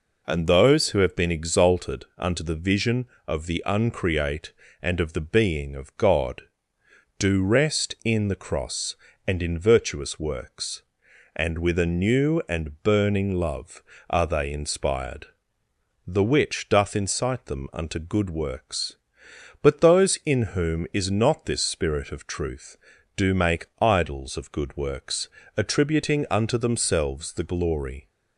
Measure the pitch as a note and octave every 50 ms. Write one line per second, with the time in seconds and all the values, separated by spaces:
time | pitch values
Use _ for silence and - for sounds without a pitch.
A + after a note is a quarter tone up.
0 | _ _ _ _ _ - D2+ F2 E2 E2+ F2 F2+ G#2+ C3 D3 D#3 - - - G2+
1 | F#2+ E2+ - - F2+ E2+ E2+ D2+ D#2+ D#2+ - G2 F2+ F2+ F2+ F2 - - C#2 B1+
2 | - _ _ - - F2+ F2 D#2+ E2 D#2+ E2 D#2+ E2 F#2+ G2 G2+ - A#2 A#2 B2+
3 | B2 _ _ _ _ - D#2+ D#2 D#2 D#2+ E2+ D2+ - - G2 G#2 A2+ A#2 - -
4 | - F2+ D#2+ D2 D2 C#2+ D2 D#2 - - _ _ - - - _ - E2+ F2+ F2
5 | E2+ D#2+ - F2+ D#2+ D#2 - A2+ A2+ F#2+ D#2 D2 C#2+ C#2+ C#2 C2+ C2 - _ -
6 | - G2+ F2 D2 C2 B1 B1+ - - _ _ _ _ _ _ _ _ _ - _
7 | _ _ _ _ G#2 G2 G2 F#2+ F#2+ F#2+ A2 C3 D3+ D#3 - - - - - _
8 | _ A#2 A2+ G#2+ G#2 G2+ F#2+ - - - E2 C#2 A#1+ G#1+ - - - - - _
9 | _ - _ _ _ - F#2+ E2+ F2 E2+ E2+ E2 E2+ A2 A#2 G#2+ - - - D2
10 | C2+ - - - D#2 D2+ C#2 B1 - - _ - - - - - _ _ _ _
11 | _ _ - - - _ _ - D#2+ E2+ D#2+ E2 E2+ F2 E2+ E2+ F2 E2+ E2+ F2
12 | F#2 G#2+ B2 C3+ C#3 D3+ D#3+ E3+ - - E2+ E2 D#2+ D2+ D2 _ _ G#2+ G#2+ G#2
13 | G2+ G#2 G2+ G2 G2 G2 F#2+ F2+ E2+ D#2 C#2 B1+ - - - - _ _ - -
14 | - _ - F2 E2+ D#2 - D2+ C#2+ C#2+ D2 D2 D2 - - - - D2+ C2+ C2
15 | C2 B1 - - - - _ _ _ _ _ _ _ _ _ _ _ _ _ _
16 | _ - F2+ G2+ G2 A2 C#3 D3+ F#2+ - - - - _ G#2+ G2+ G2+ - - G#2+
17 | G2+ F#2 - - B2+ B2+ B2+ A#2+ _ - - C2+ C2+ - - D2 D#2+ - - E2+
18 | D#2 D#2+ - G#2+ G#2 F#2 D#2+ D#2+ D2+ C#2 C2 C2 _ _ - - - - - _
19 | _ _ _ _ - - - - - - - _ - D3 D3 - E3 E3 F3 F#3
20 | F#3+ F#3 - - _ D3+ C#3 B2+ A2+ F#2+ - G2 E2+ E2 E2 E2 E2+ - - G2+
21 | F2+ F#2+ G2 G2+ A2+ C#3+ D#3 - _ - C#2 - - - - _ - D#2+ D2+ C#2+
22 | C#2 - D2+ C2+ - - - - C#2+ C2+ B1+ C2 - - - _ _ - - _
23 | _ _ _ - G2 F#2+ F#2+ F#2 F2 E2+ E2+ E2+ - _ _ _ A2 A2+ G#2 F2+
24 | D#2+ D2 C#2+ C2+ C2+ C2 - D2 C2+ - - - D2 C#2 - - C#2+ C#2 C2+ B1+
25 | _ - - - - - _ - - - _ - G#2 - - - D3 C#3+ D#3 D3+
26 | - - - D3 C#3+ - - G#2 A2+ G#2+ - A#2 A#2+ A#2 A#2+ - - - F#2 E2
27 | D2+ C#2 C2+ C#2 D#2 - - - E2+ - F#2 F2 F2 E2+ D#2+ D2 C#2 C2 C2+ C#2
28 | _ _ _ _ _ _ _